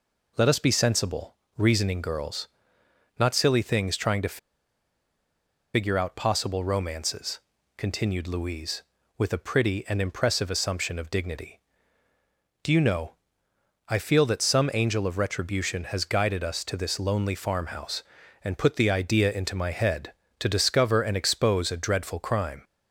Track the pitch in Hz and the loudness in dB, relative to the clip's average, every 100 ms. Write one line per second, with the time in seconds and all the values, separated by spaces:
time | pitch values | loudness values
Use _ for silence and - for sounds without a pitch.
0 | _ _ _ - 117 147 139 - 120 110 | _ _ _ 2 4 4 2 2 2 2
1 | 92 78 - _ _ - 110 110 98 90 | -2 -4 -8 _ _ 2 4 4 2 -2
2 | 85 80 73 - - _ _ _ _ _ | -4 -4 -6 -10 -12 _ _ _ _ _
3 | _ - 120 - 147 127 - 113 95 - | _ 0 2 4 4 4 2 0 0 0
4 | 113 101 92 - _ _ _ _ _ _ | 0 0 -2 -6 _ _ _ _ _ _
5 | _ _ _ _ _ _ _ 120 101 95 | _ _ _ _ _ _ _ -2 2 0
6 | 92 - 113 110 104 92 92 98 87 80 | 0 -2 0 0 0 -2 0 0 -2 -4
7 | 78 - - - _ _ _ - 104 - | -6 -6 -10 -12 _ _ _ -6 -6 -2
8 | 107 90 87 87 87 82 80 - _ _ | 0 0 -2 -4 -4 -6 -8 -10 _ _
9 | _ - 107 90 - 139 113 95 - 104 | _ -4 -2 -2 0 0 2 -2 -2 -2
10 | 92 - 123 - 92 92 - 92 - 85 | -2 0 0 0 -2 -2 -2 -4 -4 -6
11 | 82 98 90 80 - - _ _ _ _ | -4 -4 -4 -8 -12 -18 _ _ _ _
12 | _ _ _ _ _ _ - 160 139 87 | _ _ _ _ _ _ 2 4 4 2
13 | 80 _ _ _ _ _ _ _ - 110 | -4 _ _ _ _ _ _ _ -4 -4
14 | - 151 135 104 - 135 143 110 113 107 | 4 4 4 2 2 2 2 2 2 2
15 | 95 90 101 - 90 98 92 92 85 98 | 0 0 -2 -2 -4 -2 -2 -6 -6 -6
16 | - 101 104 95 82 - - 92 90 - | -2 0 0 0 -4 -6 -6 -6 -4 -2
17 | 95 101 101 92 - 92 85 - - - | 0 0 0 -2 -2 -2 -4 -10 -8 -10
18 | - - - _ 104 92 147 - 107 95 | -10 -20 -20 _ -6 0 0 4 2 2
19 | 90 110 101 101 95 95 90 85 110 78 | 2 4 4 0 -4 -4 -4 0 0 0
20 | 71 _ _ _ 104 95 - 135 120 110 | -8 _ _ _ -2 0 2 2 4 2
21 | 107 98 - - 117 95 87 87 95 98 | 2 -2 -2 2 2 2 0 -4 -2 -2
22 | - 87 - 110 85 69 _ _ _ | -2 -8 -2 -2 -2 -8 _ _ _